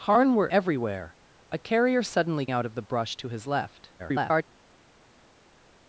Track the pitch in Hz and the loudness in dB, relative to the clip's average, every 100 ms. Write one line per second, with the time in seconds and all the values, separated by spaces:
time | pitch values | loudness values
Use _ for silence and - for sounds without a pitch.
0 | - 220 269 233 180 190 185 139 113 95 | 4 4 6 4 4 2 2 -2 -2 -4
1 | 80 - _ _ _ 156 - 226 247 254 | -8 -18 _ _ _ -10 -2 2 4 2
2 | 214 - 165 156 131 123 120 113 104 123 | 0 0 0 -2 0 -2 -2 -6 -4 -4
3 | 117 - 123 117 135 139 - - - _ | -4 -8 -10 -10 -4 -4 -4 -12 -20 _
4 | 85 143 127 160 - _ _ _ _ _ | -6 -4 0 0 -2 _ _ _ _ _
5 | _ _ _ _ _ _ _ _ | _ _ _ _ _ _ _ _